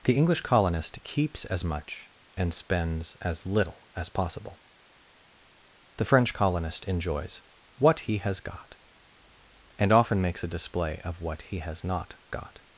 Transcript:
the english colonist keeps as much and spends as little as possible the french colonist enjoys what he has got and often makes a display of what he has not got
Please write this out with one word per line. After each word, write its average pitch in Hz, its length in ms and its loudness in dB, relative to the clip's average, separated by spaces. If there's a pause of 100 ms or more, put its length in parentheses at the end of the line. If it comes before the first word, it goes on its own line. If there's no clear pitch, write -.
the 120 140 4
english 160 260 4
colonist 90 600 2
keeps - 400 -2
as 92 220 -2
much - 440 -6 (280)
and 87 160 0
spends 82 680 -2
as 85 240 -4
little 95 520 0
as 85 100 -4
possible - 500 -4 (1400)
the 110 80 0
french 123 280 4
colonist 87 520 0
enjoys 85 560 -2 (380)
what 151 220 6
he 107 180 -2
has 98 200 -2
got - 380 -12 (1000)
and 101 140 4
often 110 300 6
makes 90 200 0
a 85 140 -6
display 82 460 -4
of 87 180 -8
what 82 220 -6
he - 180 -8
has 80 240 -8
not 90 320 -4 (160)
got - 300 -12 (160)